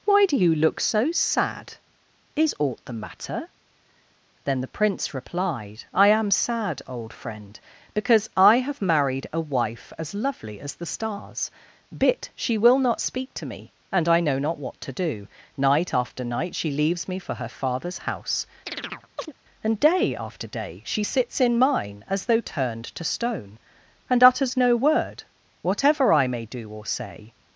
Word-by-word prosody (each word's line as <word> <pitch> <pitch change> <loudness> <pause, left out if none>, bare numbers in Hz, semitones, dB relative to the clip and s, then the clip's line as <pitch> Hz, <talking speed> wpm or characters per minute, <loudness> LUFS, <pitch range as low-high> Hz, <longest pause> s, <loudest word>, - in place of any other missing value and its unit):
why 405 -1 +6
do 295 - 0
you 180 -9 +4
look 160 0 +2
so 220 +6 +2
sad 345 - 0 0.6
is 315 0 +2
aught 140 -5 0
the 125 - -8
matter?' 110 -2 -7 0.9
Then 135 -2 0
the 130 - -5
prince 210 -1 -1
replied, 130 - -4
'I 200 +1 +7
am 215 0 +4
sad, 205 - +1
old 115 -3 -8
friend, 105 -2 -10 0.3
because 215 +1 +3
I 200 +5 +8
have 265 +1 -3
married 140 -7 +1
a 165 - -1
wife 125 -7 -3
as 160 +4 -5
lovely 205 - -4
as 145 +1 -7
the 170 - -8
stars, 220 0 -4 0.4
bit - - +1
she 230 -3 0
will 240 +5 +6
not 250 -3 +2
speak 255 +1 -3
to - - -6
me, - - -10 0.2
and 175 -4 +2
I 170 0 +6
know 145 -6 +1
not 155 +4 -1
what 135 -3 -9
to 135 - -7
do. 130 - -3 0.3
Night 140 +5 +2
after 125 0 -1
night 120 +9 -3
she 155 - -1
leaves 155 +5 0
me 185 0 -3
for 185 - -6
her - - -6
father's 130 +7 -3
house, - - -3 1.2
and 220 -1 0
day 335 +7 +4
after - - -8
day - - -7
she 210 - -1
sits 250 +4 -1
in 240 -2 +4
mine 105 - +1
as 195 0 -2
though 230 -1 +4
turned 120 - -4
to 165 - -8
stone, 115 - -3 0.5
and 250 0 +5
utters 255 +1 +6
no 245 -1 +5
word, 295 +6 +1 0.4
whatever 275 - +3
I 145 -4 +5
may 120 -2 -4
do 115 -2 -9
or 105 0 -11
say.' 110 -1 -6
175 Hz, 170 wpm, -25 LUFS, -, 1.2 s, I